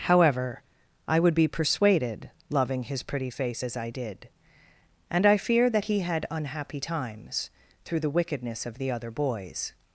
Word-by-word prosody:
However, 140 -9 +4 0.4
I 160 - +4
would 170 -1 +5
be 160 -1 +6
persuaded, 160 - +2 0.2
loving 130 -2 +1
his 135 0 -5
pretty 130 -2 -4
face 125 -1 -4
as 125 -1 -4
I 115 -1 -4
did; 115 -5 -8 0.8
and 175 +4 +3
I 205 0 +8
fear 235 +4 +4
that 215 -3 +1
he 210 -1 +1
had 170 -3 -1
unhappy 150 -2 -5
times, 130 -9 -4 0.4
through 165 -1 -1
the 155 -1 0
wickedness 140 -9 -2
of 120 0 -8
the 135 -1 -2
other 120 -1 -4
boys. 115 -7 -3
140 Hz, 165 wpm, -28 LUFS, 125-170 Hz, 0.8 s, I